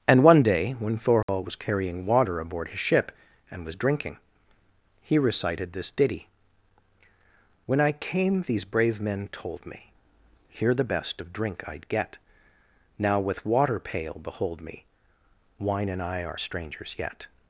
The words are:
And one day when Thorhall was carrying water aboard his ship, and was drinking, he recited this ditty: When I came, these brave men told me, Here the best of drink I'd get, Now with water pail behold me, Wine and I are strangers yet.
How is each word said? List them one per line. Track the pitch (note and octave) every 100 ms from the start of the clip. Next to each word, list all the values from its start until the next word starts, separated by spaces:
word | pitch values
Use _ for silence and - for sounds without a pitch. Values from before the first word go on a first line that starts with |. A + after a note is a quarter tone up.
| -
And | B2+
one | D3+ E3
day | A2+ F2 G2+ A#2
when | G#2+ A2+
Thorhall | - A#2 G#2+ F#2+
was | F#2
carrying | - - G2+ F#2 F2
water | F#2 B2 A2 E2+
aboard | E2 E2+ E2
his | -
ship, | - D3+ - - _ _ _
and | F2+
was | D#2+
drinking, | E2+ B2+ D3 - - _ _ _ _ _ _ _ _
he | - D#3
recited | C3 - F2+ E2 F2+
this | F#2 -
ditty: | - C#3+ E2 - _ _ _ _ _ _ _ _ _ _ _ _ _ -
When | C3+
I | D3
came, | D3 - F3+ F#3+ F#3+
these | F3 G#2+
brave | - A2+ A#2 G#2+
men | G#2+ G2+ G2+
told | - F2+ E2
me, | - - - _ _ _ _ _ _
Here | - A2
the | B2
best | B2 F2 - -
of | E2+
drink | G2+ A2 F2 -
I'd | D#2 -
get, | G#2+ - - _ _ _ _ _ _ _ -
Now | G#2 G2+
with | G2 F#2
water | G#2 A#2+ C#3+ G#2+
pail | - F#2 D#2 D#2+
behold | D#2+ - F#2 E2
me, | D#2+ - _ _ _ _ _ _ _ _
Wine | G2 G2 G2+
and | F#2
I | F2 F2+
are | E2+ -
strangers | - F2+ D#2 - - -
yet. | E2+ - - _